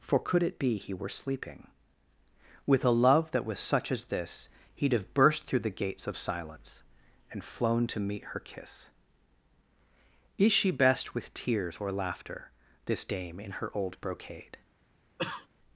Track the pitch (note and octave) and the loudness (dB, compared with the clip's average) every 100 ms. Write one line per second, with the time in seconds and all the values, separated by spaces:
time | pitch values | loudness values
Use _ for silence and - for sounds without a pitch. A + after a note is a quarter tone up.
0 | - C#3 - F3 E3+ - C3 G#2+ - F#2 | 2 0 2 0 0 0 0 0 -4 -6
1 | G2 - - C3+ - D2 - _ _ _ | -6 -6 -4 -4 -6 -14 -20 _ _ _
2 | _ _ _ _ - - - C3 B2+ A#2+ | _ _ _ _ -20 -10 2 4 6 6
3 | B2+ D3+ D#3+ B2 A2 G2+ - C3 - B2 | 8 6 4 -2 -2 -2 2 0 0 -4
4 | - F#2+ E2+ - - - - - C#3 A#2+ | -2 -4 -4 -8 -12 -18 -20 -2 0 2
5 | G2 - C#3 D3+ - B2+ G#2+ - G2 - | 0 6 6 6 -2 -2 -2 -2 -4 -2
6 | - - - F2 D#2+ D#2 - - - - | -4 -2 -2 -2 -6 -12 -14 -16 -20 -20
7 | - - _ G#2 - - A2+ A#2 A#2 A2 | -20 -20 _ -10 -10 -2 2 2 0 0
8 | G2+ G#2 - - - - - - - _ | -2 -4 -6 -8 -8 -14 -14 -14 -18 _
9 | _ _ _ _ _ _ _ _ _ _ | _ _ _ _ _ _ _ _ _ _
10 | _ _ _ - G#3+ - F#3+ C3 C3 B2+ | _ _ _ 2 4 4 2 6 4 4
11 | - A#2+ - - - A2 F2+ - G2+ G2 | -2 -6 -6 -6 0 0 0 -4 -4 -2
12 | F#2 - - - - _ _ _ - A2 | -2 -6 -10 -12 -14 _ _ _ -2 -2
13 | - F#2+ F2 F2+ G2+ G2 G#2+ G#2 F#2+ - | -2 -4 -6 -8 -10 -6 -4 -2 -4 -4
14 | F#2+ F2+ - E2 - - _ _ _ _ | -6 -6 -8 -14 -14 -20 _ _ _ _
15 | _ - - - - _ _ | _ -10 -8 -8 -14 _ _